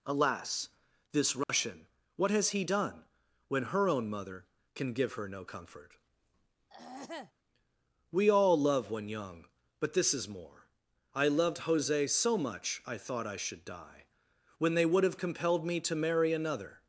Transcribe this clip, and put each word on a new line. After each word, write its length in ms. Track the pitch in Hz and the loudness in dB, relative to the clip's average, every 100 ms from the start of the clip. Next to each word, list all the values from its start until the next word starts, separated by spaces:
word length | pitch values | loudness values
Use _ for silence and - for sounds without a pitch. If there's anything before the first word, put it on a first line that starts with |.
Alas! 640 | - 143 143 113 - - - _ _ _ _ | -4 0 0 0 -6 -8 -8 _ _ _ _
this 240 | 151 135 | 0 0
Russian, 500 | 127 139 131 117 82 82 _ _ | -2 -2 -2 -2 -8 -20 _ _
what 160 | - 190 | -2 0
has 180 | 214 196 | 2 2
he 140 | 202 | 0
done, 420 | 170 202 151 82 _ _ _ _ _ | 0 0 -2 -6 _ _ _ _ _
when 140 | 135 | -2
her 260 | 120 180 196 | 0 2 2
own 200 | 139 110 | 2 -2
mother 360 | 104 95 92 _ _ _ | -6 -8 -14 _ _ _
can 200 | - 135 | -8 -6
give 200 | 117 120 | 0 -2
her 140 | - 101 | -2 -8
no 160 | 95 | -10
comfort? 540 | 90 95 87 - 78 _ _ _ _ _ _ _ _ - - 262 277 320 185 _ _ _ _ _ _ _ _ | -12 -14 -14 -20 -20 _ _ _ _ _ _ _ _ -20 -16 -16 -12 -12 -14 _ _ _ _ _ _ _ _
We 180 | 170 208 | 4 6
all 260 | 202 196 165 | 8 6 6
love 340 | 143 139 101 | 6 2 0
when 180 | 110 104 | -6 -4
young, 380 | 107 98 85 - _ _ _ | -6 -8 -12 -20 _ _ _
but 140 | 151 | 0
this 200 | 180 - | 2 0
is 140 | 135 104 | -2 -6
more. 400 | 95 78 71 _ _ _ _ _ | -10 -14 -20 _ _ _ _ _
I 140 | 135 147 | 2 2
loved 400 | 147 170 151 165 | 4 2 0 0
Jose 400 | 160 127 147 143 | 2 2 0 2
so 300 | - 233 220 | 0 2 0
much 440 | 131 90 - - - | -2 -4 -8 -8 -8
I 120 | 113 | -10
thought 280 | - 123 110 | -6 -6 -4
I 100 | 95 | -6
should 280 | - 90 | -8 -10
die 400 | 92 90 73 71 _ _ _ _ _ _ | -12 -14 -14 -20 _ _ _ _ _ _
when 160 | 165 | 0
they 120 | 165 165 | 4 4
would 180 | 185 | 4
have 120 | 185 - | 2 0
compelled 500 | 170 151 175 175 165 | -6 -2 0 0 0
me 140 | 175 | -4
to 160 | - 160 | -2 -2
marry 380 | 160 165 160 | 0 2 2
another. 420 | 160 160 131 85 - | 2 -2 -4 -8 -14